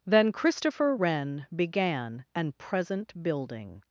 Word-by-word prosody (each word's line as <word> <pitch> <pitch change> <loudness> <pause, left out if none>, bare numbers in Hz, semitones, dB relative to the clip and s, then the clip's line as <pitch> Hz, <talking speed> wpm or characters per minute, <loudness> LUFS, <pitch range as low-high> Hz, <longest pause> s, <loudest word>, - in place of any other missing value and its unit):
Then 215 +2 +7
Christopher 300 +1 +2
Wren 145 - -1
began 165 - -1
an 165 -4 -2
present 195 +5 -4
building. 115 - -5
170 Hz, 110 wpm, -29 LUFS, 135-200 Hz, -, Then